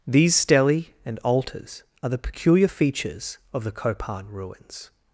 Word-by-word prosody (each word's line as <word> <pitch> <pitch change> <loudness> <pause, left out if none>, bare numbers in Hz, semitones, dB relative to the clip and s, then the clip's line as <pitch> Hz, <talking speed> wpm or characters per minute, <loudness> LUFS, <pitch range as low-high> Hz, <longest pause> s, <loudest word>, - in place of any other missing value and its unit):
These 155 +6 +5
stelae 150 +1 +4
and 110 -1 -9
altars 130 +1 -3 0.2
are 125 - -4
the 130 - -3
peculiar 170 +9 +3
features 150 -7 -3
of - - -5
the 110 - -6
Copan 105 -2 -6
ruins. 95 -2 -14
130 Hz, 140 wpm, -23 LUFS, 110-155 Hz, 0.2 s, These